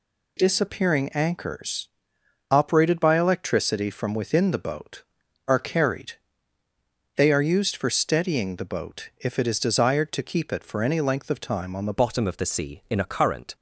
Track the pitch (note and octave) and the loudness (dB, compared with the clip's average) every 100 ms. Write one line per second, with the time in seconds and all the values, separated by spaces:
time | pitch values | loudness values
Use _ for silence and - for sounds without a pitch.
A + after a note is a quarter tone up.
0 | _ _ _ - F#3 - G3+ - F#3 D3 | _ _ _ 0 2 2 -4 0 2 2
1 | C3+ D3 D#3+ F3 - - - - - _ | 0 -2 -2 -2 -8 -8 -8 -8 -10 _
2 | _ _ _ _ _ C#3 D3 D#3+ D#3+ E3+ | _ _ _ _ _ 2 4 4 4 4
3 | D#3 D#3+ F3 F3+ - A2 - G2+ G#2 - | 4 4 2 0 0 0 0 -2 -4 -4
4 | G#2+ G#2+ G2+ D#3+ G3 C3 E2+ D#2 - - | -4 -4 0 2 2 0 -4 -10 -12 -20
5 | _ _ _ _ - C3 - E3+ C#3+ F2+ | _ _ _ _ 0 0 2 0 0 0
6 | - - _ _ _ _ _ _ _ _ | -10 -18 _ _ _ _ _ _ _ _
7 | _ - D3 C#3+ D3+ F#3 G3+ - B2+ - | _ 2 4 4 2 0 0 -2 -2 -2
8 | - D#3 F#3 C#3+ F#2+ F2 F2+ F2+ E2+ - | 0 0 0 -2 -2 -6 -6 -6 -8 -14
9 | - _ B2+ - A#2+ A2 A#2+ A2 A#2+ C#3+ | -18 _ -4 0 0 0 0 2 2 2
10 | D#3 - - E3+ D3+ F#2+ - G#2 A#2 D#3+ | -2 -6 -4 -4 -2 -8 -6 -2 0 0
11 | C3+ C3+ - C3+ - G2+ F#2 F#2+ G#2 G2+ | 0 -2 -4 -6 -2 -4 -4 -4 -4 0
12 | A#2+ - G2 - F#2 - D2 C#2+ _ G#2+ | 0 2 -2 -2 -4 -4 -6 -10 _ -2
13 | F2+ - C#3 C2 B1 - | -2 0 0 0 -10 -20